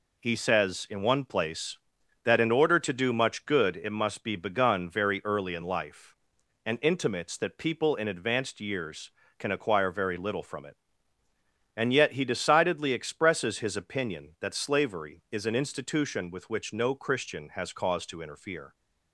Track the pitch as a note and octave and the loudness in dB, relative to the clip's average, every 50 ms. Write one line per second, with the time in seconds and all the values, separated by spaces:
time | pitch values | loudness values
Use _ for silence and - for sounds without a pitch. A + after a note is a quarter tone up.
0 | _ _ _ _ - A#2+ A#2 G#2+ - - A#2 G#2+ G2+ F#2 F2+ - - - G#2+ G2+ | _ _ _ _ -2 -2 -2 0 2 4 6 6 6 4 0 -8 -10 -8 -6 -2
1 | G2 A2+ C3 C#3+ C3 _ - F#2+ E2+ D#2+ D#2+ - - - - _ _ _ _ _ | 2 2 2 2 0 _ 0 0 0 0 -4 -8 -10 -10 -12 _ _ _ _ _
2 | _ _ _ _ _ A#2+ A#2 A2+ A#2 A2+ A#2 C3 D#3 D#3+ F3 E3 - - C3+ A#2+ | _ _ _ _ _ 4 6 6 6 4 6 6 6 6 4 2 2 -2 -2 0
3 | C3 B2+ A#2 A#2 A2+ A2 - - _ - D3+ C#3 G#2+ F#2 F2+ F#2 - G#2+ G#2 G#2+ | 0 0 4 4 2 2 0 -4 _ 2 4 4 4 4 2 -2 -8 -6 -2 0
4 | G#2+ G#2 - - _ A2+ G#2+ F2 E2+ G2+ F2 B2 B2+ A#2+ G#2 F#2 F2 F2 - A2 | -2 -2 -2 -4 _ -6 -6 -4 -6 -4 0 2 4 4 4 2 -2 -2 0 0
5 | G#2 G2+ G2 G2 - G#2 G#2 G#2 F#2+ F#2 F2 E2+ F2 F2 F#2 E2+ D2+ D2 - - | 2 2 2 0 0 0 0 0 0 -2 -6 -6 -4 -2 -2 -4 -4 -6 -14 -20
6 | - - _ _ _ _ _ _ _ _ _ _ _ A2+ A2+ - - D#3 F#3 E3+ | -20 -20 _ _ _ _ _ _ _ _ _ _ _ -4 -4 0 0 0 0 2
7 | - C3+ G2 F2 E2+ - - - A2+ F#2+ _ - - D#3+ D#3+ _ D#3 D#3 C#3 G#2+ | -2 -2 -2 -2 -6 -8 -6 -4 -4 -6 _ -4 -4 -4 -2 _ 0 0 2 0
8 | G#2+ G#2+ F#2+ E2+ F2 A2+ A#2 B2+ C3+ - - - G#2+ G#2 G2+ F#2 D#2+ D#2 D#2 - | -2 -4 -4 -4 -2 -2 -2 -2 -2 -4 -10 -10 -6 -4 -4 -4 -6 -8 -10 -14
9 | - - _ _ _ _ _ _ - A2 F#2+ F2+ - A#2 G#2+ G2+ G2 F#2+ E2+ G2+ | -16 -18 _ _ _ _ _ _ -4 -4 -4 -2 0 2 2 4 4 2 0 0
10 | F#2+ F#2+ F2+ F2 F2+ G#2 G2 E2+ D2+ - - D2+ C#2+ C#2+ - _ _ _ _ _ | -2 -2 -2 -2 -4 -4 -4 -4 -8 -8 -12 -12 -12 -14 -20 _ _ _ _ _
11 | _ _ _ _ _ _ _ _ _ _ _ _ _ _ _ A2+ A2+ B2 B2+ C#3+ | _ _ _ _ _ _ _ _ _ _ _ _ _ _ _ -2 0 4 6 6
12 | D3+ - A#2+ B2+ C3+ A#2+ B2 - - - D3+ D#3+ E3+ F3 F3 - D3 C#3 B2 G#2+ | 6 4 2 -2 -2 -2 -2 0 4 6 6 6 6 4 0 -2 -2 -2 -2 -2
13 | - - - _ D#3+ D#3+ E3 - - A#2 G2+ - A#2+ G#2+ F#2+ G2+ F2 - - C3+ | -4 -10 -2 _ 4 4 4 4 -2 -4 -4 -2 -4 -2 -4 -4 -8 -4 -6 -4
14 | B2+ A2+ F2 D2 C#2+ D2 D#2+ _ - G2 - - - - C#3+ C#3+ D3 A#2 F#2+ E2 | -4 -4 -6 -8 -10 -16 -12 _ -8 -6 -4 -6 -2 0 2 2 2 0 -2 -8
15 | D#2 D#2 D#2+ F2 _ _ - G#2 G2 A2+ A2 B2 C#3+ C#3 - - B2 - - D#3 | -10 -10 -14 -20 _ _ -8 -4 -2 0 0 0 -2 -2 -6 -8 -6 -2 -2 -2
16 | C#3+ - - G#2+ F#2 F2 F2 F#2 - - A2+ G2+ - - - G#2+ A#2 B2+ C3+ C3 | -2 -2 -4 -6 -6 -6 -10 -12 -8 -6 -6 -4 -4 -6 -4 -2 0 0 -2 -2
17 | - - C3+ A#2+ - - - E2 D2 D2 - G2 F2+ - - - - F#2 F2+ E2+ | -2 -2 -2 -2 -2 -8 -10 -10 -12 -10 -8 -8 -8 -8 -6 -4 -2 0 0 -2
18 | - - - E2 D#2+ D2+ D2 - - G#2 F2+ D#2 C#2 C#2 _ _ _ _ _ _ | -4 -10 -12 -12 -12 -12 -14 -14 -12 -12 -12 -12 -14 -16 _ _ _ _ _ _
19 | _ _ | _ _